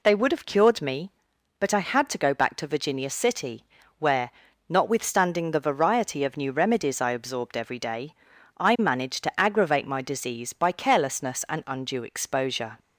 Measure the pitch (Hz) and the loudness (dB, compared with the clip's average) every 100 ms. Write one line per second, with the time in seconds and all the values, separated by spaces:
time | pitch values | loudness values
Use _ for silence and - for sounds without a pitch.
0 | 214 208 262 339 - 202 220 233 143 135 | 4 4 2 0 0 6 6 4 -4 -6
1 | 185 _ _ _ _ _ 196 208 180 262 | -8 _ _ _ _ _ 0 0 2 0
2 | 285 - 139 139 135 - 151 147 - 135 | 0 0 0 2 0 -2 -4 -2 -2 -4
3 | 135 - 240 - 135 110 _ _ _ _ | -6 0 -2 0 -8 -10 _ _ _ _
4 | 151 131 123 _ _ _ _ 175 - 220 | 0 0 -2 _ _ _ _ 0 2 0
5 | - 202 180 170 165 156 147 139 165 240 | 0 2 2 0 -2 -2 -2 2 2 2
6 | 208 143 139 147 135 135 196 226 147 131 | 0 -2 -2 -2 -4 0 2 2 0 -2
7 | 123 123 120 127 120 120 113 123 120 113 | -2 -2 -4 -6 -4 -6 -8 -8 -6 -6
8 | 143 _ _ - - - 190 240 190 127 | -10 _ _ -20 -20 0 2 4 2 2
9 | 131 - 151 - 202 208 170 143 135 135 | -2 -4 -4 0 2 2 4 2 2 -6
10 | 131 139 131 117 120 - 175 - 269 233 | -4 -6 -6 -6 -10 -2 -2 0 2 4
11 | 135 - 131 131 - 156 - 131 131 131 | 2 -2 -6 -6 -6 -8 -6 -8 -6 -6
12 | 113 - - 135 131 - 113 117 _ | -8 -8 -2 0 0 -4 -8 -10 _